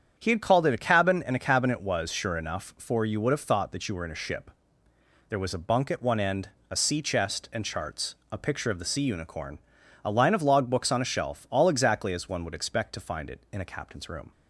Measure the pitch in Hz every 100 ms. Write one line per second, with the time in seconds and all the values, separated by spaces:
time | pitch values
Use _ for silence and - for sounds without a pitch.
0 | _ _ 226 226 - 180 156 117 - 170
1 | 175 185 123 127 - 131 127 117 98 87
2 | 85 - 101 82 80 87 - - - 117
3 | 110 107 113 147 - 104 92 90 - 92
4 | 85 78 - - - _ _ _ _ _
5 | _ _ _ 104 95 92 80 117 139 -
6 | 120 107 98 98 95 _ _ - - 151
7 | 147 123 101 - - 117 104 95 76 -
8 | - - _ 107 - 143 120 90 85 143
9 | 139 90 80 82 69 73 _ _ - -
10 | 104 107 143 208 143 139 123 123 - 123
11 | 127 - 71 73 - 131 180 135 123 107
12 | 104 90 - 92 82 - - 113 107 -
13 | - 82 71 - _ 101 87 - - 82
14 | - 82 58 _